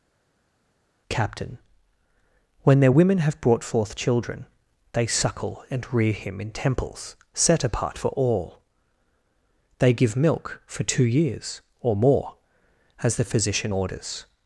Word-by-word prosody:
Captain -, -, -4 dB, 1.0 s
When 140 Hz, -1 st, +7 dB
their 130 Hz, -2 st, +7 dB
women 180 Hz, +8 st, +6 dB
have 155 Hz, -1 st, -1 dB
brought 120 Hz, -2 st, +3 dB
forth 110 Hz, -3 st, -2 dB
children, 120 Hz, -3 st, -2 dB, 0.5 s
they 120 Hz, 0 st, 0 dB
suckle -, -, -2 dB
and 130 Hz, -2 st, -7 dB
rear 110 Hz, -2 st, +2 dB
him 95 Hz, -1 st, -9 dB
in 105 Hz, +1 st, -9 dB
temples 130 Hz, +2 st, -5 dB, 0.2 s
set -, -, +4 dB
apart -, -, -4 dB
for -, -, -2 dB
all. 125 Hz, -5 st, -2 dB, 1.2 s
They 125 Hz, -1 st, +5 dB
give 115 Hz, -1 st, +1 dB
milk 155 Hz, +4 st, 0 dB
for -, -, -6 dB
two 130 Hz, -, +2 dB
years 145 Hz, +6 st, -1 dB, 0.2 s
or 120 Hz, -4 st, 0 dB
more 130 Hz, +6 st, +3 dB, 0.7 s
as 120 Hz, -2 st, +1 dB
the 125 Hz, -, 0 dB
physician 105 Hz, -2 st, 0 dB
orders. 95 Hz, -2 st, -5 dB
120 Hz, 130 wpm, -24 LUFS, 110-135 Hz, 1.2 s, When